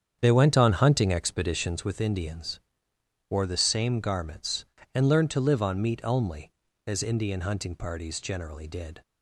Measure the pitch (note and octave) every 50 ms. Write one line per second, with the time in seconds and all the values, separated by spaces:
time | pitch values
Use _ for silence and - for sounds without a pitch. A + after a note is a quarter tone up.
0 | _ _ _ _ - A#2+ A#2 B2 C#3 D#3 - C3+ B2 A2+ F#2+ - B2+ D3 C#3+ -
1 | A2 F#2+ F2+ E2 - - - - E2+ F2+ E2 - - F2+ E2+ E2 - G2+ F#2 -
2 | A2 A2 G#2 F#2 E2 D#2 E2 E2 D#2+ - - - _ _ _ _ _ _ _ _
3 | _ _ _ _ _ _ G2+ G2 G2 F2+ F2+ E2+ - - - A2 A2+ B2 B2 A2+
4 | G#2 G#2+ G2 F2+ E2 D#2 E2+ - - - - - - _ _ _ - _ _ C3
5 | C3+ C#3 D3+ D#3+ D#3+ D3 - C#3+ C3 C#3+ D3 A#2 G#2 F#2+ F#2 F#2+ G#2+ A#2 A#2 A#2+
6 | - A2+ B2 C3 A#2 F#2 D#2 D#2 - _ _ _ _ _ _ _ _ - G#2 F#2
7 | G2+ A2 A#2 A2 A2 G2+ G2 F#2 F2 G2 G#2 G2 - F2+ F2 - - F2 E2+ E2
8 | E2 E2 D#2+ - - - G2 F2+ E2 D#2+ D#2 D2 D#2 D#2 E2 F2+ E2 D#2+ D#2+ -
9 | _ _ _ _